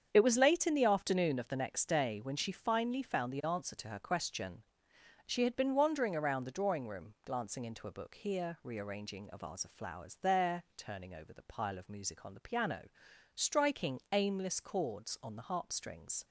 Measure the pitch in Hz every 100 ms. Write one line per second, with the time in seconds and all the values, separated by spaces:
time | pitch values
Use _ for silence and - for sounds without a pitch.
0 | _ 214 240 233 269 349 339 294 233 196
1 | - 185 170 131 117 131 127 - - 160
2 | 127 107 131 143 - - - 226 240 254
3 | 254 147 123 135 156 175 - - 110 104
4 | - 175 - - 95 87 _ _ _ -
5 | - - - - 247 240 269 262 302 294
6 | 233 160 147 135 123 151 202 160 117 95
7 | 82 - - 127 110 139 117 110 104 92
8 | 87 - 208 185 175 160 127 110 101 101
9 | 104 98 101 - 78 78 - - 101 85
10 | 82 - 185 190 180 175 - - - 101
11 | 92 82 78 - - - 107 95 87 104
12 | 98 - 104 98 - 240 208 95 - _
13 | - - _ - - 302 294 285 - 127
14 | _ 202 202 196 190 - - 196 139 95
15 | - - 120 107 - 180 - - 110 82
16 | 80 - -